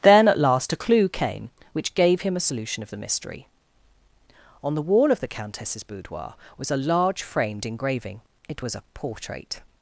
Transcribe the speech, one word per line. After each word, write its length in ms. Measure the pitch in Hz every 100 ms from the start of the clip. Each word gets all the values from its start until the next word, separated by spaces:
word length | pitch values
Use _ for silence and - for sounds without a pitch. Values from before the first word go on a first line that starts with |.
Then 260 | - 208 220
at 120 | -
last 340 | 143 127 -
a 20 |
clue 320 | 165 - 233 190
came 420 | - 127 101 110 _ -
which 220 | 160 -
gave 260 | - 175 180
him 140 | 196
a 120 | 180
solution 360 | - 123 110 -
of 80 | 104
the 80 | 104
mystery. 500 | 101 - - 80 - _ _ _ _ _ _ _ _ _ - _
On 100 | 143
the 80 | 151
wall 300 | 156 208 294
of 80 | 233
the 80 | -
Countess's 560 | - 104 - 107 107
boudoir 500 | - 101 - 78 - - - -
was 140 | -
a 60 | 139
large 440 | 139 170 185 190
framed 440 | - 160 110 104
engraving. 560 | 110 113 135 131 101 110 _ _ -
It 160 | 156
was 120 | 123
a 100 | 104 _
portrait. 680 | - 135 107 - - - - - _